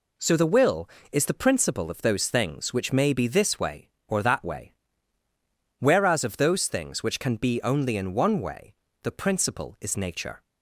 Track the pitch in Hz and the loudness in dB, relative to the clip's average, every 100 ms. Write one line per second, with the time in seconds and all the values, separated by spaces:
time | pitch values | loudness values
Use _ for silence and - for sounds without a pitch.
0 | _ _ - 160 165 220 247 82 85 - | _ _ 0 2 4 6 4 2 -8 -18
1 | - 143 - - 262 269 - 120 82 85 | -4 -2 -2 0 2 4 0 -2 -4 0
2 | 117 98 - 123 92 69 - 123 - 135 | 0 2 0 0 0 -4 -4 -4 0 2
3 | 143 127 120 156 208 - 82 73 _ _ | 2 0 2 2 0 -2 -4 -6 _ _
4 | _ 107 110 131 87 71 64 _ _ _ | _ 0 2 0 -2 -8 -12 _ _ _
5 | _ _ _ _ _ _ _ _ 127 180 | _ _ _ _ _ _ _ _ 4 4
6 | 196 160 113 - 147 185 - 90 71 - | 4 2 -2 0 2 2 -2 -4 -6 -6
7 | 113 - 135 113 127 120 117 143 127 104 | -6 -4 -2 0 0 0 0 0 0 -2
8 | 95 95 185 202 87 - - _ _ _ | -2 0 0 0 -4 -8 -16 _ _ _
9 | 120 - 196 190 - - 71 - - - | -8 -4 -2 0 -2 -4 -10 -10 -6 -4
10 | 92 - - - _ _ | -4 -6 -10 -12 _ _